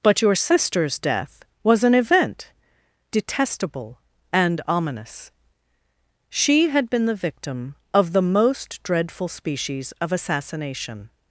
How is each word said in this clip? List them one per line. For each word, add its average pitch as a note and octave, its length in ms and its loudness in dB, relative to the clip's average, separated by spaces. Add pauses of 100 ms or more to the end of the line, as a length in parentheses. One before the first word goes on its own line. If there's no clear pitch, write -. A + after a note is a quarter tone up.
"But G3+ 180 4
your G3+ 140 4
sister's F3+ 600 0
death B2 460 -4 (200)
was A3 200 4
an A#3+ 100 4
event B3 580 0 (600)
detestable F3 880 -4 (340)
and F3 340 2
ominous. D3+ 640 -4 (1000)
She D4+ 400 2
had C4+ 200 0
been A#3 160 0
the A3+ 100 0
victim C#3+ 600 -6 (180)
of F3+ 200 4
the F#3+ 80 6
most G#3 600 0
dreadful E3+ 460 -4
species C3+ 640 -6 (100)
of E3+ 100 -2
assassination. C#3+ 1000 -6 (200)